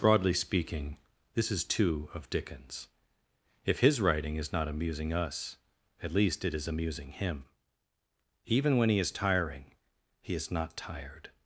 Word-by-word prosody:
Broadly 105 -4 +6
speaking, 85 -5 -1 0.4
this 115 -1 +1
is 90 -4 +1
two 80 -7 +1
of 75 -7 -9
Dickens. - - -5 0.8
If - - +1
his 135 -1 +7
writing 75 -4 +2
is 75 -1 -4
not 80 -1 0
amusing 80 +1 -3
us, 85 -4 -3 0.4
at - - -5
least 95 -1 +3
it 90 -4 0
is 75 0 -4
amusing 80 -4 -4
him. 75 -6 -4 1.0
Even 135 +3 +4
when 115 -2 +5
he 105 - +5
is 95 -4 +2
tiring 90 -8 0 0.5
he - - -6
is - - -3
not 80 -1 -3
tired. - - -10
85 Hz, 150 wpm, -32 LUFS, 75-100 Hz, 1.0 s, his